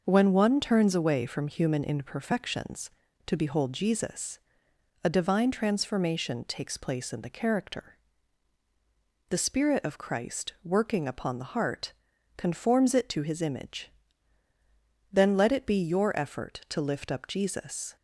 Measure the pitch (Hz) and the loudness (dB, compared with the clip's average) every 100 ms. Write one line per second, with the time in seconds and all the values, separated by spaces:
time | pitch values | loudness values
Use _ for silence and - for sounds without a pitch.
0 | - 196 196 190 214 277 - 226 208 180 | 6 6 6 6 6 4 4 4 6 4
1 | 160 139 120 - 143 - 165 151 - 147 | 2 2 0 -4 -6 0 2 2 0 -2
2 | 135 143 - 240 - - - - - _ | -4 -10 -2 -4 -2 -8 -8 -10 -12 _
3 | _ _ - 160 151 151 131 131 208 220 | _ _ -4 -2 0 0 0 0 0 0
4 | - - - - _ _ _ _ _ _ | -4 -8 -12 -12 _ _ _ _ _ _
5 | 175 185 170 202 247 254 214 208 - 202 | 0 2 2 2 2 0 0 0 -2 0
6 | 170 165 - 120 - - - - - 127 | 0 0 -4 -6 -8 -8 -8 -8 -6 -6
7 | - 110 120 - 226 214 - - - _ | -6 -10 -10 -4 0 0 -4 -14 -14 _
8 | _ _ _ _ _ _ _ _ _ _ | _ _ _ _ _ _ _ _ _ _
9 | _ _ _ 175 - 262 294 277 151 - | _ _ _ -4 -2 0 2 2 -2 -8
10 | - 123 120 - - _ 170 190 226 196 | -6 -6 -6 -10 -12 _ 0 0 2 -2
11 | 143 - 135 123 131 240 160 - - _ | -2 -4 -6 -6 -6 -2 -2 -4 -10 _
12 | _ _ _ - 180 170 226 254 262 254 | _ _ _ -4 -4 0 2 4 4 2
13 | - 160 147 160 160 131 - - - _ | 0 -4 -4 -2 -4 -4 -10 -14 -16 _
14 | _ _ _ _ _ _ _ _ _ _ | _ _ _ _ _ _ _ _ _ _
15 | _ 196 196 196 214 269 - 202 165 180 | _ 4 6 6 4 2 0 0 2 2
16 | 208 - 143 - - - - - 143 143 | 2 0 -4 -6 -10 -12 -8 -4 -2 -4
17 | - 135 - 190 196 - - - - - | -4 -8 -6 -4 -2 -4 -8 -12 -12 -14